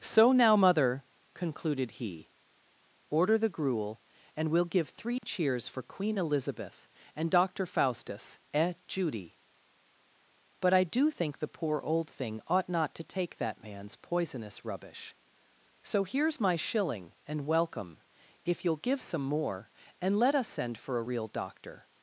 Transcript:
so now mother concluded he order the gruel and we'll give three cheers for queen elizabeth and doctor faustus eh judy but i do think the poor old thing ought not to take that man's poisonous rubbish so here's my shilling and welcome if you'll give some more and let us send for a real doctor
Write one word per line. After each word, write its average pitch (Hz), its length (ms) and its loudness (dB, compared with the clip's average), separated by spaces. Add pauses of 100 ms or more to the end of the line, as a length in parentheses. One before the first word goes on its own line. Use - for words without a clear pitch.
so 226 280 6
now 240 240 6
mother 151 500 4 (300)
concluded 147 560 -2
he 87 400 -8 (800)
order 185 260 4
the 208 160 0
gruel 117 480 -2 (340)
and 156 140 0
we'll 170 160 4
give 170 240 0
three 240 340 -6
cheers 131 440 -2
for - 160 -8
queen 214 340 -4
elizabeth 143 720 -2 (280)
and 160 140 -2
doctor 185 380 2
faustus - 720 -2 (120)
eh 165 220 2 (140)
judy 120 500 -4 (1200)
but 180 140 4
i 185 100 6
do 262 280 2
think 156 260 -4
the 156 100 -4
poor 151 340 -2
old 160 280 -2
thing 110 380 -6
ought 185 200 0
not 170 280 -2
to 165 80 -10
take - 340 -6
that 113 240 -4
man's 101 340 -10
poisonous 127 720 -6
rubbish 98 500 -10 (680)
so 196 200 0
here's 294 360 -2
my 185 160 2
shilling 143 580 -2 (140)
and 151 180 -4
welcome 147 560 -2 (420)
if - 220 -2
you'll 160 160 0
give 262 220 -2
some 147 200 -4
more 135 460 -2 (320)
and 196 160 0
let 247 160 4
us 269 140 0
send 120 320 -6
for 127 180 -4
a 117 60 0
real 117 260 -2
doctor 95 640 -8 (140)